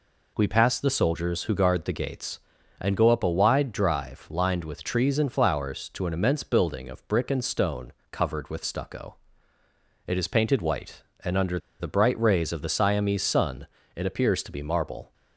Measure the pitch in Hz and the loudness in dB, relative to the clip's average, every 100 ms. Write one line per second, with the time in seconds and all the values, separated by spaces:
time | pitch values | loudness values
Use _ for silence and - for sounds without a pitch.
0 | _ _ _ - 104 113 120 - 139 - | _ _ _ -2 2 4 4 2 -2 2
1 | 85 85 87 85 - 98 92 90 87 85 | 0 2 -2 -2 -2 2 2 2 -2 -4
2 | 73 69 - - _ _ _ _ 98 98 | -6 -6 -10 -12 _ _ _ _ -2 4
3 | 113 117 92 87 104 135 139 104 92 73 | 4 4 2 4 4 4 0 0 0 0
4 | 67 65 - 82 92 90 78 76 - 120 | -4 -14 -8 -2 0 0 -4 -8 -4 0
5 | 135 139 143 139 110 76 69 67 - - | 0 0 0 2 2 2 -4 -8 -12 -6
6 | 90 82 107 151 - 113 85 67 64 64 | -4 0 0 0 2 2 2 -2 -10 -14
7 | _ 110 127 135 - - 90 67 64 _ | _ -2 0 -2 -2 0 0 -2 -10 _
8 | _ - 80 76 71 80 - - - - | _ -2 -2 -2 -6 -6 -6 -6 -8 -12
9 | 50 - _ _ _ _ _ _ _ _ | -12 -16 _ _ _ _ _ _ _ _
10 | - 90 90 113 110 127 80 69 - - | -4 -2 0 0 2 0 0 -2 -6 -20
11 | _ _ 92 92 95 90 _ _ 85 98 | _ _ -2 0 0 -2 _ _ -2 2
12 | 113 - 113 92 82 80 76 - 101 104 | 2 4 2 4 0 -4 -4 0 2 2
13 | 101 101 - 139 80 65 71 _ _ - | 0 0 0 0 0 -4 -14 _ _ -6
14 | 92 - 123 95 - 71 73 85 76 58 | -4 0 0 0 -4 -8 -2 -2 -2 -8
15 | - _ _ | -12 _ _